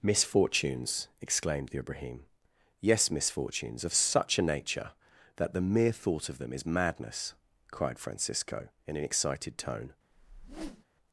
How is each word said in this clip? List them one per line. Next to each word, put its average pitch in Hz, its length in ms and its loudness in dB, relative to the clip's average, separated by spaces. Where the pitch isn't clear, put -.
"Misfortunes!" 76 1040 2
exclaimed 73 480 0
the - 80 -6
Ibrahim. 67 480 -8
"Yes 107 320 6
misfortunes 62 720 -2
of 85 100 -2
such - 460 4
a - 20 4
nature 78 500 -2
that - 180 0
the 92 80 2
mere 110 300 6
thought 85 360 0
of 64 120 -8
them 62 120 -6
is 67 140 -6
madness!" 82 680 -2
cried 64 280 -2
Francisco, - 680 -4
in 76 100 -2
an 76 60 0
excited - 540 -2
tone. 60 360 -6